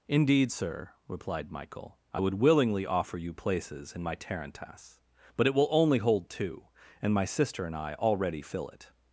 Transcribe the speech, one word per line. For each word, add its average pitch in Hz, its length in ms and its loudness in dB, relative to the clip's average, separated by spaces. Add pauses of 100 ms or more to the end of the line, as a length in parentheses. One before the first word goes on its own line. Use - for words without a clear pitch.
"Indeed, 139 440 4
sir," 78 400 -6 (160)
replied 85 440 -6
Michael, - 480 -14 (140)
"I - 80 -2
would 95 160 2
willingly 113 520 4
offer 90 320 -2
you 85 160 -6
places 76 600 -4
in 87 80 -6
my 82 120 -4
tarantass, - 880 -12 (360)
but 117 100 4
it 135 80 2
will 139 160 4
only 156 280 6
hold 104 320 2
two, - 360 -6 (360)
and 104 100 2
my 98 120 2
sister - 400 -2
and 82 120 -6
I 76 180 -6
already 92 480 0
fill 78 260 -8
it." - 240 -20 (200)